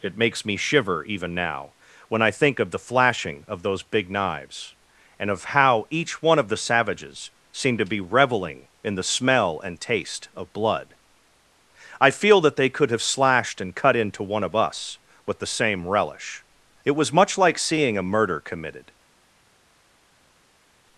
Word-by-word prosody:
It - - -8
makes 115 -1 0
me 105 -2 -3
shiver - - +1
even 90 -5 -7
now 90 -2 -5 0.4
when 110 0 -1
I 110 -2 +5
think 145 +2 +1
of 90 - -1
the - - -6
flashing 120 - 0
of 105 -5 -10
those 95 -2 -3
big 100 -4 -3
knives 95 -8 -6 0.4
and 100 - -5
of 95 -4 -4
how 135 -6 +4
each 165 +1 -5
one 160 0 +5
of 145 - -1
the - - -2
savages 115 -1 -2 0.2
seemed 125 -4 -1
to 110 - 0
be 110 -2 -4
reveling 90 - +1 0.2
in 105 - -4
the 95 - -5
smell 130 +3 +2
and 85 -4 -11
taste - - -4
of - - -14
blood! - - -3 1.0
I - - +8
feel 205 -1 +6
that 150 -5 +2
they 130 -1 +3
could 145 -4 0
have 115 -1 -1
slashed 130 -2 +2
and 90 -2 -9
cut 120 - +4
into 105 -3 -3
one 105 0 -3
of 90 - -5
us - - -2 0.3
with - - -6
the - - -7
same 100 -6 -1
relish. - - -3 0.4
It - - +3
was 145 -1 0
much 185 +3 +4
like 180 -4 +4
seeing 145 -10 +1
a - - -1
murder 105 +2 0
committed. 65 - -12
110 Hz, 170 wpm, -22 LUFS, 95-135 Hz, 1.0 s, I